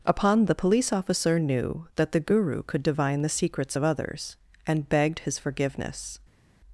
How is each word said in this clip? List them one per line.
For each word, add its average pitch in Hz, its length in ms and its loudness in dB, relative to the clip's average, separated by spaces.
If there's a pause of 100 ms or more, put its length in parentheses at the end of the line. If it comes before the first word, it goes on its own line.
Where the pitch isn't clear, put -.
Upon 202 420 4
the 180 120 2
police 220 380 2
officer 175 440 0
knew 147 580 -2
that 156 160 0
the 165 100 2
Guru 180 400 0
could 147 200 -4
divine 143 380 0
the 151 100 0
secrets - 460 -4
of 135 80 -2
others - 540 -4 (320)
and 156 200 0
begged 156 320 2
his - 200 -6
forgiveness. - 800 -4 (540)